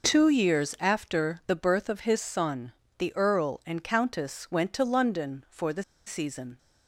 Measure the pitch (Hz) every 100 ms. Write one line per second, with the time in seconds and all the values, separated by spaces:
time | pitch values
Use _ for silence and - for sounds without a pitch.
0 | - 302 311 277 185 151 143 - 185 208
1 | - 170 156 170 - 170 185 190 - 208
2 | 233 220 - - 160 131 120 _ _ _
3 | 175 - 202 202 147 - - 165 - 226
4 | 240 - 139 - - 175 185 - 254 254
5 | 247 175 143 135 _ - 160 156 196 _
6 | - - 147 135 127 123 _ _